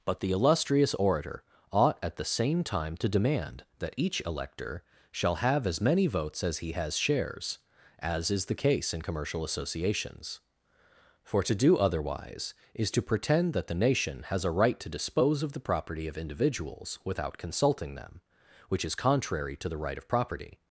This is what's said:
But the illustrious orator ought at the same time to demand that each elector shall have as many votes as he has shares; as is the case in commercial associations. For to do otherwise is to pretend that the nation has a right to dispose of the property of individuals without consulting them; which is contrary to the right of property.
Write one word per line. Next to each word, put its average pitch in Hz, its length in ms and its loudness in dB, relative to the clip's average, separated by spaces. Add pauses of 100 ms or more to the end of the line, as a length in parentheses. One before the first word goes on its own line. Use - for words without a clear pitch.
But 92 140 0
the 95 120 0
illustrious 139 640 4
orator 87 480 0 (280)
ought 113 300 4
at 85 140 -4
the - 100 -4
same 151 380 0
time 82 340 -2
to 113 120 0
demand 98 540 0 (160)
that - 180 -6
each - 240 -2
elector 67 640 -6 (280)
shall 87 240 2
have 123 320 2
as 82 140 0
many 170 260 4
votes 82 360 -2
as 85 160 0
he 82 120 -4
has 78 260 -2
shares; - 640 -2 (400)
as 85 320 0
is 98 140 0
the 110 100 -2
case 139 400 0
in 80 80 -6
commercial 80 400 -4
associations. - 960 -4 (840)
For 98 200 0
to 113 100 0
do 135 240 6
otherwise 80 800 -2 (180)
is 110 180 0
to 120 100 2
pretend 156 520 2
that 90 140 -2
the 85 80 -4
nation 87 540 0
has 92 140 0
a 90 80 2
right 104 280 4
to - 100 -10
dispose 139 540 0
of 143 100 -6
the 139 60 -8
property 80 480 -2
of 76 100 -8
individuals 80 840 -4
without 78 340 -4
consulting 85 560 0
them; - 280 -14 (480)
which 92 140 0
is 80 120 -4
contrary 87 640 0
to - 120 -4
the 80 80 -4
right 71 220 -4
of - 80 -16
property. 120 500 -4 (180)